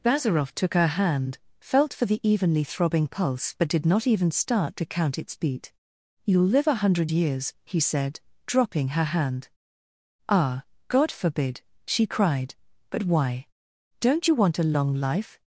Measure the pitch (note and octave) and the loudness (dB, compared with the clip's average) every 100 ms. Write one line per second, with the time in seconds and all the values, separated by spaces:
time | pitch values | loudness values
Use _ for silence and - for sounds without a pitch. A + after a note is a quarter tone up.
0 | A#3+ C#4+ A#3+ E3 C#3 - F3+ F3 E3 D#3+ | 0 0 2 0 -2 -4 0 2 2 2
1 | G3 C#3 C3 C3 - _ - C4 D4 - | 0 0 -2 -6 -16 _ 0 2 2 -2
2 | G#3+ G#3 G#3+ G#3 F3 D#3 D3 - E3+ E3 | -2 0 2 2 2 2 -2 -2 0 2
3 | D3+ - E3 B2+ - - D#3 D#3+ D#3+ G3+ | 0 -2 -2 -2 -8 -4 -2 0 2 2
4 | C4 G#3 F3 - - A3+ D3+ - D#3+ F3 | 2 2 0 -2 -2 -2 -2 -4 -6 -2
5 | D#3 C3+ - - D#3 C3 - _ _ _ | -2 -2 -10 -4 -4 -4 -10 _ _ _
6 | _ _ - F#3 F#3 B3+ D4 C4 G3+ F3 | _ _ 0 2 4 4 2 0 2 2
7 | D#3+ D#3+ E3 C3+ C3 _ _ F3 - D3 | 0 0 0 -2 -6 _ _ -2 -2 -2
8 | C#3 - - - - B3+ B3 D#3 C3+ D3+ | -4 -8 -20 -20 -2 -2 0 -2 -2 -2
9 | D3+ E3+ C#3 B2+ - _ _ _ _ _ | 0 0 -2 -4 -10 _ _ _ _ _
10 | _ _ - G3 C#3 B2+ - _ _ B3+ | _ _ 0 2 2 -2 -10 _ _ 0
11 | D#4 - E3+ D3 C3+ B2+ _ - - - | 0 0 -2 -2 -4 -6 _ -20 -6 -2
12 | A3 - F#3 C#3 B2+ - - - _ - | -2 0 0 0 -6 -12 -20 -20 _ -4
13 | F#3 E3 C3 B2 - _ _ _ _ _ | 0 0 0 -4 -10 _ _ _ _ _
14 | A#3+ D#4 E4+ C#4 F#3+ E3 D#3+ D3+ C#3 C#3 | 0 2 0 2 2 2 0 0 0 -2
15 | C3+ D#3+ A3 - _ | -2 -2 -6 -16 _